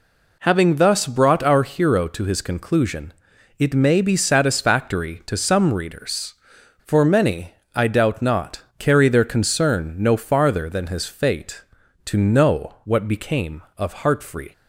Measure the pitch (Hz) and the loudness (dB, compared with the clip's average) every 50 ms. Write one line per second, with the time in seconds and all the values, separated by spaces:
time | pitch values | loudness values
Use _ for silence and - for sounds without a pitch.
0 | _ _ _ _ _ _ _ _ - 170 180 185 185 175 156 139 170 196 208 190 | _ _ _ _ _ _ _ _ -2 0 2 4 4 2 4 4 4 4 4 2
1 | - 139 120 127 131 135 156 - 135 143 143 139 135 - - - 175 156 120 90 | -4 -4 0 2 4 4 4 2 2 2 2 2 0 -2 -4 -2 0 2 2 0
2 | 87 82 - - 101 95 95 92 - - 90 87 - - 170 165 131 95 - 78 | 0 -4 -6 -6 -4 -2 -2 -4 -4 -8 -8 -8 -6 -2 0 0 0 -2 -4 -10
3 | 73 80 - _ _ _ _ _ _ _ _ _ 139 139 135 135 135 143 165 190 | -12 -14 -20 _ _ _ _ _ _ _ _ _ -4 0 2 2 2 4 2 2
4 | 196 196 190 175 - - 143 135 139 135 131 - - 117 107 131 - - 98 90 | 2 0 0 -2 0 0 0 2 2 0 -2 -2 0 0 0 0 -2 -4 -6 -6
5 | 82 80 82 - _ - 107 - - - 185 202 196 160 110 90 82 82 - - | -6 -8 -12 -14 _ -8 -8 -6 -2 0 2 2 2 2 0 -2 -6 -8 -12 -14
6 | - - - - - - _ _ _ _ - - _ _ _ _ _ - 151 151 | -12 -10 -10 -10 -10 -12 _ _ _ _ -20 -20 _ _ _ _ _ 0 2 2
7 | 147 151 185 220 214 131 90 85 87 - _ _ _ _ _ 120 120 113 107 120 | 4 4 2 2 2 0 -2 -4 -10 -16 _ _ _ _ _ -2 -2 2 2 2
8 | 113 110 107 - 120 127 120 95 76 - - - _ _ _ _ - 147 143 143 | 2 2 0 -2 -2 -2 -2 -2 -6 -8 -16 -20 _ _ _ _ 0 2 4 4
9 | 139 135 120 120 113 - - 117 104 - - - 160 156 120 90 80 78 80 92 | 6 6 6 4 4 2 0 -2 -2 -2 -2 0 0 0 0 -2 -4 -6 -6 0
10 | 104 117 113 - - - 139 139 151 147 107 87 78 80 87 95 90 87 92 82 | 2 2 2 0 0 0 0 2 2 2 0 -2 -6 -6 -6 -6 -6 -6 -8 -8
11 | - - - - - 139 98 76 - - - - _ _ _ _ _ _ _ _ | -8 -10 -6 -4 -2 -2 -2 -4 -8 -16 -18 -18 _ _ _ _ _ _ _ _
12 | _ - - 104 101 101 110 135 156 143 87 71 - - - _ _ 104 110 113 | _ -4 -2 0 2 2 4 4 4 2 2 -2 -6 -12 -18 _ _ -2 -2 -2
13 | 101 110 - - - - 160 139 90 78 78 80 - _ _ - 101 90 - - | -2 -4 -6 -8 -6 -6 -6 -6 -6 -8 -12 -14 -18 _ _ -8 -8 -8 -8 -4
14 | - 147 147 143 - - - 82 69 - _ _ _ | -2 -2 -2 -2 -6 -14 -12 -12 -14 -14 _ _ _